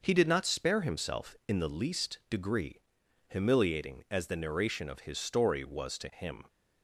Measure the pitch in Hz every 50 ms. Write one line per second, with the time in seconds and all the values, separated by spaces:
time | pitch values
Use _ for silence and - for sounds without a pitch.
0 | - - 185 180 170 160 165 185 - - - - - 160 202 220 175 131 82 73
1 | - - 64 - - - - - _ - 104 92 82 76 71 80 113 143 185 -
2 | - - - - _ _ 113 104 90 101 117 110 80 67 - - _ _ _ _
3 | _ _ _ _ _ _ - 95 98 113 131 131 104 87 78 78 76 80 67 65
4 | - _ 104 92 87 - 90 82 80 78 76 87 107 113 - - 82 71 69 -
5 | - 78 71 - - - - 120 120 104 76 69 67 67 69 71 65 65 - -
6 | - - - - - 85 65 53 - _ _ _ _ _ _ _